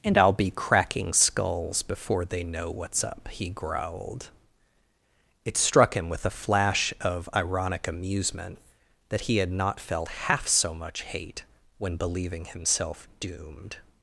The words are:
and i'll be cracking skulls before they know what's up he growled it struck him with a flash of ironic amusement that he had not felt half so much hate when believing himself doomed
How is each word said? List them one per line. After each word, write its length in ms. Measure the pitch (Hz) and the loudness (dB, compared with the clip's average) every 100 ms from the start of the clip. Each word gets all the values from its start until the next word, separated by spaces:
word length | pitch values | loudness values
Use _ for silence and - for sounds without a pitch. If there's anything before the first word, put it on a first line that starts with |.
and 140 | 214 143 | 6 8
i'll 160 | 95 | 8
be 160 | 101 95 | 6 0
cracking 640 | - - 104 - - 95 | 0 4 4 4 -2 2
skulls 720 | - - - 92 87 82 - | 4 4 2 -2 -2 -2 -4
before 420 | - 98 - 95 | -4 -6 0 0
they 180 | 87 90 | 0 -4
know 280 | 85 82 85 | -4 -4 -4
what's 320 | 85 82 - | -6 -4 -2
up 260 | - - - | -2 -6 -12
he 200 | - 90 | -6 -6
growled 800 | 95 80 80 82 90 - 123 - - _ _ _ _ _ _ _ _ _ _ | -4 -4 -2 -4 -6 -8 -8 -12 -20 _ _ _ _ _ _ _ _ _ _
it 120 | - - | -4 0
struck 380 | - 139 120 | 4 6 6
him 140 | - 85 | 4 -4
with 160 | 82 | -2
a 100 | 98 | -2
flash 560 | - - 101 101 95 - - | -4 2 4 4 2 -2 -2
of 280 | 92 87 85 | -2 -2 -2
ironic 520 | 104 85 92 92 85 - | -2 0 -2 -2 -4 -4
amusement 720 | 82 92 101 95 90 90 92 - _ _ _ _ | -6 -4 -2 -2 -4 -12 -14 -20 _ _ _ _
that 200 | 104 - | -4 0
he 80 | 110 | 2
had 140 | 92 | 2
not 280 | 92 95 - | 2 0 -2
felt 300 | - 82 82 | -4 -4 -4
half 400 | - - 143 - | -6 -2 0 2
so 260 | - 85 | 2 0
much 280 | 82 82 - | -4 -8 -10
hate 420 | - - - - - _ _ _ | -8 -10 -10 -14 -18 _ _ _
when 180 | 98 85 | -4 -2
believing 480 | 87 90 90 85 | -2 -2 -4 -6
himself 640 | 82 87 82 - 80 78 - - | -10 -6 -2 -2 -2 -8 -14 -12
doomed 600 | 90 80 76 78 98 - - _ | -10 -10 -14 -14 -14 -16 -18 _